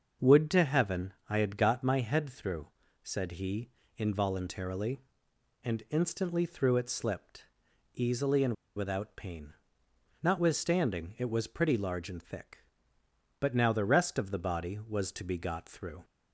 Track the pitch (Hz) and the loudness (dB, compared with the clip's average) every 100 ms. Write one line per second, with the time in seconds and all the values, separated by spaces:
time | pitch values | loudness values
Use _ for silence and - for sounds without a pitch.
0 | _ _ 131 147 151 185 147 143 101 90 | _ _ 8 8 8 4 4 2 2 -2
1 | 95 - - 107 101 104 107 123 127 135 | -4 -10 -4 0 0 2 2 2 0 0
2 | 110 151 147 - 98 82 76 _ _ _ | 0 -2 -2 -8 -6 -6 -8 _ _ _
3 | - 104 90 85 95 104 120 _ _ - | -8 -4 -4 -4 -4 -4 -8 _ _ -4
4 | 107 101 98 95 90 - 92 92 110 139 | -2 0 0 0 -4 -6 -6 -4 -4 -6
5 | _ _ _ _ _ _ 120 113 - 151 | _ _ _ _ _ _ -4 -4 -2 -2
6 | 175 - 180 175 170 - 131 123 123 - | -2 -2 -2 0 -2 2 2 4 0 -4
7 | 117 95 _ - - _ _ _ _ - | -4 -4 _ -20 -20 _ _ _ _ -4
8 | 120 120 135 143 135 110 _ 101 98 95 | -2 0 2 2 2 -2 _ -6 -2 -2
9 | 107 - 95 82 73 - _ _ _ _ | -4 -10 -10 -10 -12 -18 _ _ _ _
10 | _ _ 165 185 170 147 - 175 143 90 | _ _ -2 2 0 0 0 2 2 -2
11 | 82 - 123 113 - - 165 117 95 90 | -8 -6 -2 -2 -4 -2 0 2 0 -4
12 | 87 90 - 92 - - _ _ _ _ | -6 -12 -10 -14 -14 -20 _ _ _ _
13 | _ _ _ _ 139 123 117 107 101 147 | _ _ _ _ 0 4 4 4 4 4
14 | - - 98 98 90 85 87 104 110 104 | 2 -4 -2 -2 -2 -2 -4 -8 -4 -2
15 | 95 - 90 90 90 82 - - 90 76 | -2 -6 -6 -4 -2 -6 -10 -12 -12 -12
16 | - _ _ | -18 _ _